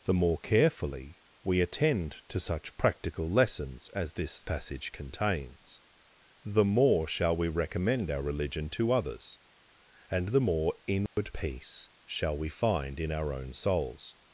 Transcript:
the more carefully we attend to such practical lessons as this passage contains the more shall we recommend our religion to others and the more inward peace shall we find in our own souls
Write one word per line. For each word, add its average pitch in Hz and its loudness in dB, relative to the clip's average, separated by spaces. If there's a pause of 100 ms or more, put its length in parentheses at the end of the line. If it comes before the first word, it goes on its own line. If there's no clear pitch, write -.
the - 4
more 87 4
carefully 78 0 (220)
we 92 4
attend 92 0
to 92 -4
such - -4
practical 85 0
lessons 78 0
as 87 -4
this - -6
passage - -6
contains 71 -6 (640)
the 104 4
more 101 4
shall 85 2
we 85 2
recommend 90 0
our 69 -2
religion 73 -2
to 113 -2
others 76 -4 (720)
and 92 0
the 131 4
more 82 2 (140)
inward 98 -2
peace - -6 (160)
shall 78 -2
we 78 -2
find 76 -2
in 80 -2
our 78 -2
own 65 -6
souls 73 -2 (180)